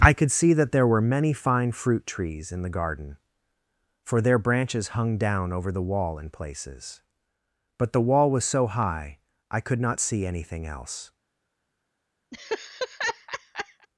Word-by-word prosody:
I 150 - +12
could 150 0 +2
see 170 +4 +6
that 155 -6 +3
there 130 -3 +5
were 115 -1 +5
many 135 +7 +2
fine 125 -2 +1
fruit 115 0 -1
trees 80 -4 -6
in 90 0 -6
the 90 - -6
garden, 75 -4 -5 0.9
for 115 - +1
their 125 +1 +5
branches 120 -3 0
hung 115 0 -1
down 100 -4 -1
over 90 +2 -4
the 95 - -3
wall 90 -4 -2
in 80 +1 -12
places. 70 -5 -12 0.7
But 120 -3 -1
the 125 - +3
wall 140 +4 +5
was 125 -5 +1
so 130 -3 +2
high 80 - -4 0.3
I 105 - -1
could 120 +1 -2
not 120 -1 -1
see 105 -4 +1
anything 85 -2 -8
else. 70 -5 -10
110 Hz, 150 wpm, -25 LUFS, 85-125 Hz, 0.9 s, I